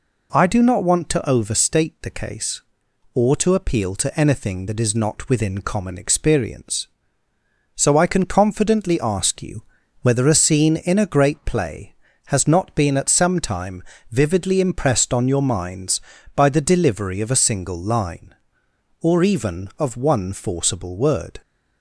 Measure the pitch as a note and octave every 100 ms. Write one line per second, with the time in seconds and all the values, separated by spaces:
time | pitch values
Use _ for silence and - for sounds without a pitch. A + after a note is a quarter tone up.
0 | _ _ _ C3+ F3+ A#3+ A#3+ B3 F3 F3
1 | - E3+ - B2+ G#2 A2+ - D#3+ D#3+ _
2 | - - - A2 - - _ _ _ _
3 | _ C3 A#2+ D3 F3+ F#3 - B2+ F#2 F#2+
4 | - - D3 C3 A2 F#2 F#2+ G#2+ A2+ A2+
5 | G#2+ - - A#2+ G#2 G2 - G#2 F#2 F#2
6 | - - D#3 D3+ G#2+ C2 - - - _
7 | _ _ _ _ _ _ _ - D3+ D3
8 | F3 F#3+ F3+ - G#3 - G#3+ A3 F3+ E3+
9 | A#2+ G2 - - - G#2+ - _ _ _
10 | B2 A#2+ C3+ D#3 - D3+ D#3 D#3+ - G3
11 | G#3 C#3+ C#3 D3+ - A#2 E2+ D2+ G#2 _
12 | _ _ - C#3 - E3+ - - D3 C3+
13 | - - F3+ F3+ - F#2 F#2 F2+ - -
14 | - A2 D3+ F#3 F#3 F#3+ F#3 - C#3 A#2
15 | - B2 B2+ C#3 C3+ G#2+ F2 F#2 F#2 -
16 | - - - - C#3+ D3 C#3+ F3+ D#3+ G2
17 | G2 F#2 A2 C3 - G#2 F2+ F2 G2 A#2
18 | F#2 - - _ _ _ _ _ _ _
19 | E3 F3 F#3+ F3 G#2+ F2 G2 - C#3+ A#2+
20 | C#3+ B2+ F#2 G2 - E2+ - F2+ F2+ F#2
21 | C#3+ A2+ E2 - _ _ _ _